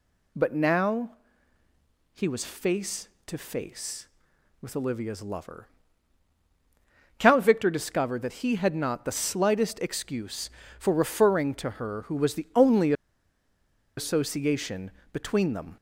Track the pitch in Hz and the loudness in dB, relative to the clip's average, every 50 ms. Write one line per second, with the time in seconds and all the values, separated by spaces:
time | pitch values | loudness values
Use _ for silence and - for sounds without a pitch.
0 | _ _ _ _ _ _ _ 147 147 - - 151 151 151 165 180 190 202 220 233 | _ _ _ _ _ _ _ 0 0 0 2 0 2 2 2 2 2 0 0 -2
1 | 240 226 - _ _ _ _ _ _ _ _ _ _ _ _ _ _ _ _ _ | -4 -8 -12 _ _ _ _ _ _ _ _ _ _ _ _ _ _ _ _ _
2 | _ _ _ - 202 160 123 117 - - - - - 185 180 208 202 - - - | _ _ _ -2 -2 -2 -2 -4 -6 -10 -12 -4 0 0 0 0 -2 -6 -8 -10
3 | - - _ _ _ - 170 151 - - - 127 - - - - - - - - | -12 -16 _ _ _ -12 -12 -12 -10 -6 -6 -6 -6 -8 -12 -12 -12 -10 -10 -12
4 | - _ _ _ _ _ _ _ _ _ _ _ - 127 - 147 127 127 123 113 | -16 _ _ _ _ _ _ _ _ _ _ _ -16 -8 -6 -4 -2 -2 -2 -2
5 | 113 110 107 92 107 101 101 85 80 - 82 82 - _ _ _ _ _ _ _ | -4 -6 -6 -8 -8 -8 -8 -8 -8 -12 -18 -18 -20 _ _ _ _ _ _ _
6 | _ _ _ _ _ _ _ _ _ _ _ _ _ _ _ _ _ _ _ _ | _ _ _ _ _ _ _ _ _ _ _ _ _ _ _ _ _ _ _ _
7 | _ _ _ _ - 226 285 269 185 226 220 226 - 185 160 151 - - - 165 | _ _ _ _ 8 8 8 8 6 4 4 4 2 0 0 0 -6 -2 -2 -2
8 | 135 120 127 123 117 123 - - - 247 240 185 185 196 156 160 151 127 120 - | -2 0 -2 -4 -6 -6 -8 -4 -2 -2 -2 0 0 0 0 0 -2 -2 -2 -4
9 | - 131 - - - - - 190 190 208 214 208 226 - - - - - - - | -4 -6 -4 -4 -4 -4 0 2 2 2 2 2 0 -2 -2 -6 -6 -6 -6 -8
10 | - - 143 120 104 98 - - - - - - - - - - - 202 170 156 | -8 -6 -6 -8 -6 -8 -10 -10 -10 -12 -14 -20 -20 -20 -20 -2 0 0 2 2
11 | - - - - 220 208 196 170 147 139 131 - - 127 - - 123 107 104 107 | 0 0 4 4 6 6 6 2 0 -2 -4 -4 -6 -8 -6 -6 -8 -6 -6 -8
12 | 107 - 160 143 147 143 - - 156 _ _ 233 262 262 233 208 175 147 143 - | -6 -6 -2 0 0 0 0 -4 -10 _ _ 6 8 8 8 4 4 4 2 0
13 | _ _ _ _ _ _ _ _ _ _ _ _ _ _ _ _ _ _ _ - | _ _ _ _ _ _ _ _ _ _ _ _ _ _ _ _ _ _ _ -10
14 | - - 175 156 143 - - 151 139 147 147 135 - - 101 92 95 98 - - | -6 -2 0 0 0 -2 -4 -2 0 0 0 0 -4 -8 -8 -8 -10 -12 -14 -20
15 | _ _ - 143 - - - 208 196 160 113 92 78 85 95 - | _ _ -10 -8 -6 0 2 2 2 2 0 -4 -8 -10 -16 -18